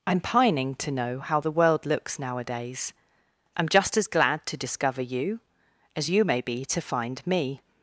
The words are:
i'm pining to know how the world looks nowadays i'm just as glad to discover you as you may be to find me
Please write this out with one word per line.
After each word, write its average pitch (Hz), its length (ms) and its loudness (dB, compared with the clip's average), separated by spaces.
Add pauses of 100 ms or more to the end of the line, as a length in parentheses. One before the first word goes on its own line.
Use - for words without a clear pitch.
i'm 180 120 2
pining 170 560 2
to - 160 -6
know 127 280 -4
how 151 200 0
the 156 120 0
world 165 340 4
looks - 320 -2
nowadays 123 760 -8 (600)
i'm 160 140 0
just 196 280 4
as 208 100 2
glad 147 400 2
to 147 100 -8
discover 131 440 -2
you 127 400 -4 (540)
as 151 160 -2
you 196 140 4
may 127 180 2
be 120 260 -4
to - 140 -2
find 123 460 -4
me 139 340 -2 (220)